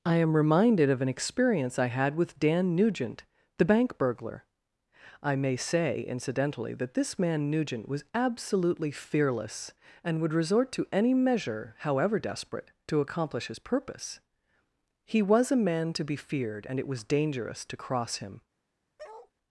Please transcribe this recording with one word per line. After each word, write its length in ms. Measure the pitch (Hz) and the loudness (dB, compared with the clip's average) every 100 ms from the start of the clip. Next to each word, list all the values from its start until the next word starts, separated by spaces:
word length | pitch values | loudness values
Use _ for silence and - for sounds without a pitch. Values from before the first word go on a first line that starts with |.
I 120 | - | 2
am 200 | 165 160 | 4 4
reminded 540 | 156 151 156 240 202 139 | 4 6 6 6 6 4
of 140 | 127 | 2
an 60 | 135 | 0
experience 680 | 127 - - 247 190 127 131 | -2 -4 0 2 2 0 0
I 80 | |
had 300 | 123 123 139 | -2 2 0
with 240 | 156 170 - | 0 -2 2
Dan 360 | 151 170 185 | 2 2 2
Nugent, 480 | 170 220 180 117 95 - _ _ - | 4 2 2 -6 -6 -18 _ _ 0
the 60 | |
bank 340 | 175 214 247 - | 4 4 2 0
burglar. 460 | 131 117 113 - _ _ _ _ _ _ - - | -2 -2 -8 -12 _ _ _ _ _ _ -20 -6
I 140 | 147 | -2
may 200 | 135 135 | 0 0
say 460 | 127 - 170 160 117 | -2 0 0 0 -2
incidentally 720 | - 123 - 127 143 131 117 | -4 -6 -4 -2 -2 -2 -8
that 220 | 117 123 | -6 -4
this 240 | - 277 - | -2 -2 0
man 320 | 175 156 147 | 0 0 0
Nugent 360 | 156 151 120 - | 0 -2 -6 -6
was 180 | 143 - | -8 -4
absolutely 760 | 233 254 233 - 196 175 - 151 | -2 -2 -2 -2 0 2 0 -4
fearless 840 | - - 151 143 117 110 - - _ - - | -6 -2 2 2 2 -6 -10 -14 _ -20 -8
and 160 | 175 160 | -4 0
would 140 | 160 | 0
resort 380 | 160 160 208 262 | 0 2 2 2
to 160 | - - | -4 -2
any 220 | 185 233 | 2 4
measure, 600 | 262 254 240 - 110 113 - | 4 4 2 -2 -6 -10 -8
however 380 | 151 135 185 208 | -2 0 2 0
desperate, 540 | 104 98 - 117 - _ - | -4 -8 -8 -10 -12 _ -2
to 140 | 156 | -2
accomplish 460 | 139 - 156 120 - | 0 -4 -4 -4 -8
his 100 | - | -12
purpose. 600 | - 262 - - - - _ _ _ _ _ _ _ _ | -4 -4 -4 -12 -14 -16 _ _ _ _ _ _ _ _
He 180 | _ 220 | _ 0
was 300 | 196 220 254 | 4 4 6
a 40 | 262 | 2
man 360 | 196 165 165 | 2 0 -2
to 100 | 160 | -4
be 120 | 151 143 | -4 -6
feared 500 | - 147 113 107 104 | -4 -4 -4 -6 -6
and 100 | 131 | -6
it 80 | 131 | -4
was 160 | 127 | -8
dangerous 640 | 107 147 156 131 110 127 | 0 0 0 -2 -8 -10
to 120 | - - | -12 -12
cross 420 | - 127 117 - | -4 -4 -4 -8
him. 240 | 101 104 _ _ _ _ _ _ 605 440 453 _ _ | -10 -14 _ _ _ _ _ _ -20 -18 -20 _ _